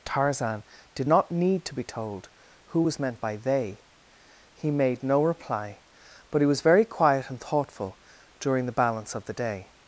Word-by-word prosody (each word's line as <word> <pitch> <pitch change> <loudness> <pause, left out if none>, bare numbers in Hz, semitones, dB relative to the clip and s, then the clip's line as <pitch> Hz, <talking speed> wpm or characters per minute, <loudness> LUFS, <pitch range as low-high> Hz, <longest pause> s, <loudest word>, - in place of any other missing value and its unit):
Tarzan 130 -6 -1 0.3
did 135 +1 -2
not 165 +2 +5
need 180 +1 +1
to - - -7
be 125 - -4
told 110 -5 -9 0.4
who 165 - +1
was 160 -2 +1
meant 130 -5 -4
by 110 -2 -4
"they." 115 -3 -2 0.7
He 150 - -3
made 130 -3 +1
no 140 +2 +4
reply, 105 -11 -3 0.5
but 150 - +3
he - - +6
was 145 -2 +3
very 180 +7 +8
quiet 145 - +3
and 130 -2 -10
thoughtful 130 -11 -4 0.4
during 130 -2 0
the 125 +1 -3
balance 110 -3 0
of 110 -2 -8
the - - -7
day. 105 -6 -5
130 Hz, 175 wpm, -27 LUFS, 110-150 Hz, 0.7 s, very